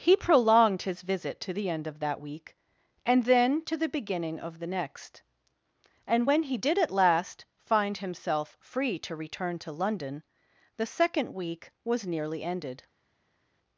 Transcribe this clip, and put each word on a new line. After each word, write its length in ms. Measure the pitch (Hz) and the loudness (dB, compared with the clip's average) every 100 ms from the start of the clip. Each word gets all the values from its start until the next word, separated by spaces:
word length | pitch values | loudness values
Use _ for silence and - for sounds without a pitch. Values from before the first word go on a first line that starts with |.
He 120 | - | 6
prolonged 640 | 381 - 294 220 220 226 185 | 4 6 6 8 6 6 2
his 220 | 196 180 | -4 -6
visit 360 | 180 190 147 - | -4 -4 -4 -6
to 120 | - | -6
the 160 | 180 196 | -4 -2
end 160 | 160 | -2
of 140 | 156 151 | -6 -4
that 220 | 151 143 | -4 -4
week, 360 | 147 151 - _ _ _ _ _ | -6 -12 -14 _ _ _ _ _
and 200 | - 254 | 2 2
then 400 | 233 254 247 302 | 6 4 4 0
to 120 | 320 294 | -2 -4
the 120 | 311 | -2
beginning 500 | 294 202 175 165 160 | -4 -4 -4 -4 -6
of 220 | 170 165 | -10 -8
the 60 | 170 | -6
next; 560 | 185 143 - - - _ _ _ _ _ _ _ _ - | -4 -4 -8 -20 -20 _ _ _ _ _ _ _ _ -2
and 220 | 233 240 | 0 2
when 160 | 302 | 2
he 160 | 285 240 | 0 -2
did 240 | 254 349 | 0 0
at 100 | 370 | 0
last 560 | 196 185 165 185 - - _ | 4 4 4 -2 -16 -20 _
find 340 | _ 220 202 202 | _ 2 2 -4
himself 600 | 190 175 185 151 151 _ | -8 -6 -2 -2 -4 _
free 380 | _ 254 269 180 | _ -4 -2 -4
to 160 | - 160 | -6 -8
return 440 | 160 - 180 170 | -8 -6 -6 -4
to 120 | - | -8
London, 520 | 151 196 208 135 143 _ _ _ _ _ - | -4 -2 -2 -6 -8 _ _ _ _ _ -8
the 100 | 226 | -8
second 440 | - 339 330 247 | 0 0 0 -4
week 380 | 190 175 165 - _ | -6 -6 -8 -12 _
was 240 | 226 233 196 | -4 -2 -2
nearly 340 | 165 151 160 | -4 -2 -4
ended. 400 | 165 180 147 127 _ _ _ _ _ _ _ _ _ | -4 -6 -8 -12 _ _ _ _ _ _ _ _ _